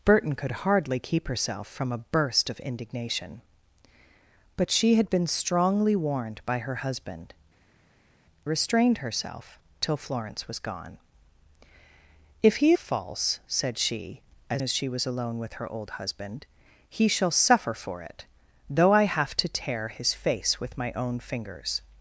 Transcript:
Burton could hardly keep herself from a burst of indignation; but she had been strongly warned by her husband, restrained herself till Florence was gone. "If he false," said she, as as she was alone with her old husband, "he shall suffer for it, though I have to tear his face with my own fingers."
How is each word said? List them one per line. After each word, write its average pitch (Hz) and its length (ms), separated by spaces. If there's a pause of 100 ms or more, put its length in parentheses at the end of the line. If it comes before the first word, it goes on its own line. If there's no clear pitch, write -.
Burton 202 300
could 131 180
hardly 139 480
keep - 280
herself 107 400
from 131 240
a 120 60
burst 135 520
of 120 120
indignation; 117 800 (1160)
but 185 140
she 226 240
had 220 160
been 175 160
strongly 196 680
warned 135 480
by 123 140
her 123 200
husband, 101 580 (1080)
restrained 226 540
herself - 640 (180)
till 156 180
Florence 117 520
was 117 100
gone. 87 400 (1400)
"If 220 140
he 302 180
false," - 720
said 123 320
she, 107 420 (300)
as 127 120
as 131 140
she - 160
was 123 180
alone 123 320
with 113 160
her - 160
old 107 200
husband, 101 560 (420)
"he - 180
shall 190 240
suffer 165 440
for 90 260
it, - 240 (460)
though 170 240
I 214 80
have 165 340
to - 140
tear 113 380
his - 260
face - 460
with - 180
my 120 140
own 123 280
fingers." 104 640 (180)